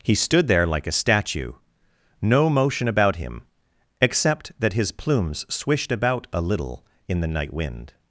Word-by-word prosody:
He 110 - +3
stood 160 - +3
there 85 -4 +4
like 80 -2 -3
a - - -3
statue 100 - +1 0.7
no 135 +9 +4
motion 135 -3 +1
about 105 -4 +3
him, - - -10 0.6
except 150 +5 +2
that 110 -3 0
his 105 -5 -1
plumes 95 - -2
swished 145 -1 -1
about 125 0 -1
a 85 - -2
little 80 -9 -4 0.2
in 90 -2 -2
the 85 - -2
night 75 -2 -4
wind. 65 -7 -8
105 Hz, 165 wpm, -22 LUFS, 80-125 Hz, 0.7 s, there